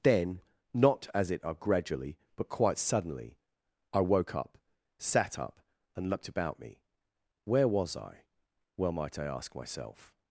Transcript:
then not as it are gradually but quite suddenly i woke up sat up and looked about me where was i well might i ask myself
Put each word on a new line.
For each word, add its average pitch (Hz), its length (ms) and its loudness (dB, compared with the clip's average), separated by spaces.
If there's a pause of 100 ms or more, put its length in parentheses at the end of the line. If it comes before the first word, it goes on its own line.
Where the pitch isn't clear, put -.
then 92 380 4 (320)
not 127 400 4
as 98 180 2
it 82 120 -4
are 80 100 -4
gradually 78 640 0 (180)
but - 140 -6
quite 104 280 2
suddenly 73 600 -4 (560)
i 98 80 4
woke 92 320 2
up - 240 -6 (400)
sat - 400 0
up - 220 -8 (360)
and 92 140 -2
looked - 180 -4
about 85 320 -4
me - 220 -16 (640)
where 131 220 2
was 98 280 0
i 50 280 -14 (540)
well 90 140 0
might 78 280 -6
i 73 60 -4
ask 65 280 -8
myself 60 600 -12 (160)